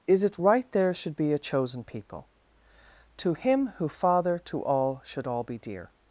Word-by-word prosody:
"Is 190 +2 +6
it 205 -1 +1
right 215 +8 +4
there 190 -4 +3
should 175 -3 -3
be 150 -1 0
a 145 - +1
chosen 130 -4 -2
people? 110 -2 -14 0.9
To 175 - +1
Him, 265 - +2
who 165 - -2
father 180 +2 +2
to 165 -3 -6
all, 135 -1 0
should 135 -2 -7
all 120 -1 -3
be 120 0 -9
dear?" 100 -6 -12
155 Hz, 185 wpm, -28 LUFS, 130-185 Hz, 0.9 s, Is